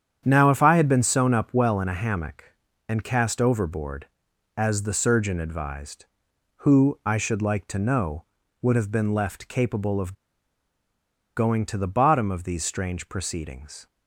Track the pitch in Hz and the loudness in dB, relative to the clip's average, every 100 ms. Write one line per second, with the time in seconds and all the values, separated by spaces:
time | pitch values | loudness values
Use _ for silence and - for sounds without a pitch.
0 | _ _ 131 139 143 135 151 170 147 131 | _ _ 2 6 6 6 6 6 4 4
1 | 117 135 127 117 - 123 120 101 92 87 | 2 2 2 2 0 0 2 0 -2 -4
2 | 113 98 73 - _ _ _ _ - 110 | -4 -4 -6 -12 _ _ _ _ -6 -6
3 | - 127 113 - 123 113 85 80 73 69 | -2 -2 0 0 0 2 -2 -4 -8 -10
4 | - _ _ _ _ - 110 101 104 98 | -14 _ _ _ _ -4 -2 -2 -4 -2
5 | 120 117 101 87 80 82 73 69 71 - | 2 2 2 -4 -4 -6 -8 -10 -14 -18
6 | _ _ _ _ _ _ 139 139 135 - | _ _ _ _ _ _ 4 6 4 0
7 | 104 107 - 107 104 104 - 98 104 135 | -2 -2 -2 -2 0 -2 -4 -2 0 0
8 | 87 80 _ _ _ _ 123 120 101 113 | -2 -6 _ _ _ _ 0 0 0 0
9 | 104 104 98 - - - 123 110 101 98 | 0 0 -2 -6 -8 -2 -2 -2 -2 -2
10 | 92 95 _ _ _ _ _ _ _ _ | -4 -10 _ _ _ _ _ _ _ _
11 | _ _ _ - 113 113 104 104 95 107 | _ _ _ -2 0 0 -2 -4 -2 2
12 | 139 147 101 92 90 85 - - 92 87 | 4 4 0 -4 -6 -6 -6 -6 -6 -6
13 | - 98 - 87 76 65 71 - - _ | -8 -10 -8 -8 -10 -14 -16 -20 -20 _